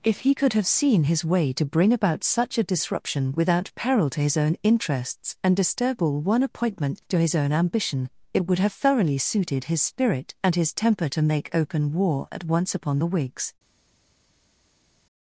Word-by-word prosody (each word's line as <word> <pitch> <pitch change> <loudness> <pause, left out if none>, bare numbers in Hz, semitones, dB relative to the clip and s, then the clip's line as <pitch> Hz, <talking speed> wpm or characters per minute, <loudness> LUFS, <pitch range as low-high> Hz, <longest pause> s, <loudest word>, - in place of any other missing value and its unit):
If 220 -1 0
he 275 +1 +4
could 275 -3 +2
have 215 -2 +1
seen 215 - +4
his 160 +3 +1
way 160 -6 +1
to 155 - 0
bring 165 +8 +3
about 205 -9 +1
such 245 +1 0
a 225 - +3
disruption 145 -6 -2
without 175 +4 0
peril 230 - +1
to 150 - -5
his 145 +1 +1
own 155 +2 +1
interests 160 - -1
and 185 -1 +3
disturb 245 +4 0
all 145 -3 0
one 210 +10 +2
appointment 205 - -3
to 180 - 0
his 165 0 +2
own 145 -3 +1
ambition, 155 - -1 0.2
it 185 - +1
would 180 -1 +1
have 200 +1 +1
thoroughly 220 - +2
suited 140 - -1
his 165 +1 -1
spirit 210 - -1
and 185 -2 +3
his 170 -2 0
temper 215 -8 +1
to 155 +3 -2
make 155 +1 -1
open 155 -2 -1
war 170 -6 0
at - - -10
once 170 +3 0
upon 145 -6 -2
the 160 - 0
Whigs. 160 -8 -3
170 Hz, 185 wpm, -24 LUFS, 150-210 Hz, 0.2 s, he